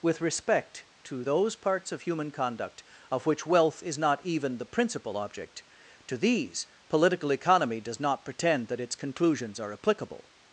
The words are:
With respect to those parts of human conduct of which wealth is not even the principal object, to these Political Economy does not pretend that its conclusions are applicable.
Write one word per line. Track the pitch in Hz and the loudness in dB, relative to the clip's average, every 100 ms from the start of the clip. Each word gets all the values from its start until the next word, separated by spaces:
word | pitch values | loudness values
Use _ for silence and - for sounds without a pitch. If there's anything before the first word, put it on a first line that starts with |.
With | 170 160 | 0 0
respect | 165 - - 180 - - - _ | -2 -2 2 0 0 -20 -20 _
to | - 131 | -10 -6
those | 123 151 214 - | 0 2 2 0
parts | 196 190 - | -2 -2 -4
of | 151 | -8
human | - 165 151 | -4 -4 -6
conduct | 147 127 113 95 - - - - | -4 -4 -4 -8 -10 -20 -20 -4
of | 131 160 | 0 2
which | 151 156 | 0 4
wealth | 175 160 - | 6 6 2
is | 180 143 | -8 0
not | 156 143 | 2 2
even | 185 160 139 120 | 0 -2 -2 -4
the | |
principal | 120 - 233 - 113 101 | -4 -2 -2 -2 -6 -6
object, | 104 - 80 - - - - - - | -6 -8 -12 -14 -20 -20 -20 -20 -8
to | 123 | 0
these | 196 233 107 - - - _ | 2 2 -2 -8 -12 -16 _
Political | 156 175 180 147 | 4 4 4 0
Economy | 135 165 185 131 113 | 0 4 4 4 -2
does | 113 113 | -8 -4
not | 143 135 | -2 -2
pretend | - - 170 147 113 | -6 -2 2 2 0
that | 120 | -6
its | 123 | -6
conclusions | - 143 - 170 131 117 101 | -6 -8 2 2 2 -4 -8
are | 104 | -10
applicable. | 104 - 208 123 - - _ _ | -2 0 0 -4 -12 -18 _ _